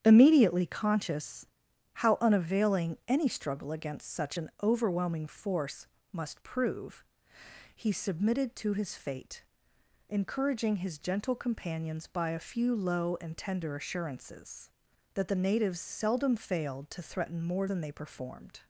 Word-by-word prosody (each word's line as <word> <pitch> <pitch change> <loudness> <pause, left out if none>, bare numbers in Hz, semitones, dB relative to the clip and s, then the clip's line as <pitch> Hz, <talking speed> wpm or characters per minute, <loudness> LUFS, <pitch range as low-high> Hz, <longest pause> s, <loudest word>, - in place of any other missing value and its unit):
Immediately 220 - +10
conscious 195 -6 -1 0.5
how 225 -2 +5
unavailing 195 -4 +3
any 275 +4 +3
struggle 140 - -4
against 155 -2 -6
such 155 +1 -3
an 160 -2 -5
overwhelming 180 -8 +1
force 170 -6 -4 0.3
must 160 -3 -7
prove, 255 0 -3 0.7
he 220 - -1
submitted 220 +7 0
to 210 -1 -1
his 205 -2 -3
fate, 135 -2 -8 0.7
encouraging 220 +2 0
his 175 -5 -5
gentle 200 - -1
companions 160 -10 -4
by 170 -2 -2
a 165 0 -3
few 240 +5 0
low 175 -3 0
and 165 -2 -9
tender 180 -7 -4
assurances, 145 -1 -7 0.5
that 195 -1 0
the 200 - 0
natives 190 -1 +1
seldom 240 +5 +1
failed 150 -9 -4
to 175 - -8
threaten 170 0 -5
more 180 +3 -1
than 195 -2 -2
they 150 -2 -6
performed. 145 -4 -11
185 Hz, 130 wpm, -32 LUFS, 160-215 Hz, 0.7 s, Immediately